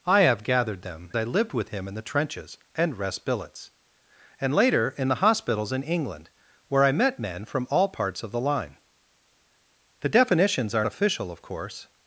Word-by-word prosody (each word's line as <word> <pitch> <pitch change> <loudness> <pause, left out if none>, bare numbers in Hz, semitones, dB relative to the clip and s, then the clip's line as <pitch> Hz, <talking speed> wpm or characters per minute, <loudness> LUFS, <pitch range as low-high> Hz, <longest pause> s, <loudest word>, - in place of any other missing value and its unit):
I 195 +3 +6
have 120 - +5
gathered 120 -6 0
them 85 -1 -12
I 110 - +1
lived 200 - 0
with 115 -4 -2
him 100 -2 -7
in 95 - -9
the 110 - -8
trenches 145 +5 -3 0.2
and 160 -8 0
rest 95 -1 -5
billets, - - -5 0.7
and 135 +1 0
later 215 - +4
in 130 -1 -1
the 130 +6 0
hospitals 200 - +2
in 130 0 -1
England 135 - -4 0.4
where 135 0 +4
I 135 - +6
met 260 - +2
men 90 +2 -6
from 125 0 -3
all 190 +2 +4
parts 95 - -4
of 110 - -8
the 120 - -2
line. 125 - -2 1.2
The - - 0
definitions 185 - +4
are 110 -1 +2
official, 110 - -1
of 85 - -14
course. - - -9
125 Hz, 185 wpm, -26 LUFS, 105-170 Hz, 1.2 s, I